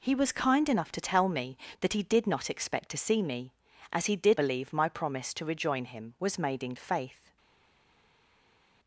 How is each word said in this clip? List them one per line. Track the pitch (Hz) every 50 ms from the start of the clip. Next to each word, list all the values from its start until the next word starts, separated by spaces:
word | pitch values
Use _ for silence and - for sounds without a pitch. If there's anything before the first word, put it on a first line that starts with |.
| -
He | 254 269
was | 247 185 -
kind | - - - 262 262 285 302
enough | 294 254 190 156 - -
to | -
tell | - - 190 185 185 190
me | 175 135 123 131 135 _ - - - _
that | - 185 -
he | 208
did | 190 _ 220 233 208
not | 208 160 123 - -
expect | 139 - - - - - - _
to | -
see | - - - 220 220
me, | 196 151 123 120 127 127 _ _ _ _ _ - - - -
as | 170 170
he | - 208
did | 175 - 208 220
believe | 151 143 135 127 127 131 - -
my | 151 156 165
promise | - - 170 147 135 131 123 - -
to | - 165
rejoin | 156 160 156 165 160 139 131 123
him | 123 127 110 110 113 120 _
was | 180 196 - -
made | 160 139 135 123 131
in | 123 127
faith. | - - - 185 156 127 127 - _ _ _ _ _ _ _ _ _ _ _ _ _ _ _ _ _ _ _ _ _ _ _ _ _ _ _ _ _ _ _ _ _ _